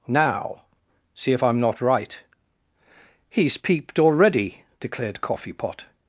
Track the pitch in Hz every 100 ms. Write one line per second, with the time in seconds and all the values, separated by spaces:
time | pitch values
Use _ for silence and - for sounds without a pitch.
0 | - 135 151 76 - - _ _ _ _
1 | _ - - 127 127 120 120 110 123 127
2 | - - _ _ _ _ _ _ _ _
3 | _ _ _ - 151 - - 165 - -
4 | 160 151 208 165 101 - _ _ - -
5 | 113 - - 110 95 87 104 - - _